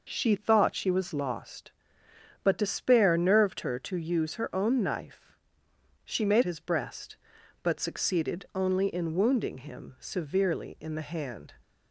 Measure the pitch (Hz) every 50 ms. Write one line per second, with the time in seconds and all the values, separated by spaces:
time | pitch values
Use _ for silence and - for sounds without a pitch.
0 | _ - - - - 233 208 - _ - 220 214 180 - - - - 190 180 190
1 | 180 - - 143 143 131 120 95 - - - - _ - _ _ _ _ _ _
2 | _ _ - - - - - _ _ 196 190 - 214 - - - _ - 254 233
3 | 214 180 165 170 175 180 202 220 214 190 - - - 147 120 131 - - 190 175
4 | 160 160 175 165 160 156 - - 226 - - 190 196 226 262 262 202 151 117 -
5 | - 139 - _ _ _ _ _ _ _ _ _ _ _ _ _ _ _ _ _
6 | _ - - - 220 202 202 226 262 180 170 - _ - 175 147 117 113 - -
7 | - - - _ _ _ _ - - _ _ _ _ 175 160 - - 170 - -
8 | - - 196 170 156 - 165 190 - _ _ 190 190 185 185 185 196 196 - 180
9 | 170 160 160 175 202 247 277 233 156 113 80 131 117 160 - 120 - 139 127 _
10 | - - - 185 156 139 160 190 196 185 160 110 113 - - _ - 160 156 156
11 | 147 139 165 165 147 131 117 82 73 - - - _ _ _ _ _ _